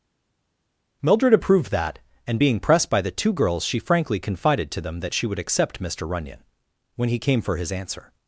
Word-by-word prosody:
Mildred 250 +1 +5
approved 195 -4 +5
that, - - -2 0.3
and 115 -1 -2
being 135 -6 +3
pressed 160 - +4
by - - +2
the - - -4
two 220 - 0
girls 85 - 0
she 120 - -1
frankly 155 - 0
confided 100 -3 -1
to - - -5
them 85 +2 -8
that 90 +1 -6
she 120 - 0
would 100 -3 -5
accept 90 - -1
Mister - - -6
Runyon 75 -8 -7 0.5
when 120 - -1
he 120 0 -1
came 125 0 +1
for - - -3
his 90 -2 -5
answer. 95 -1 -7
115 Hz, 195 wpm, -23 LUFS, -, 0.5 s, Mildred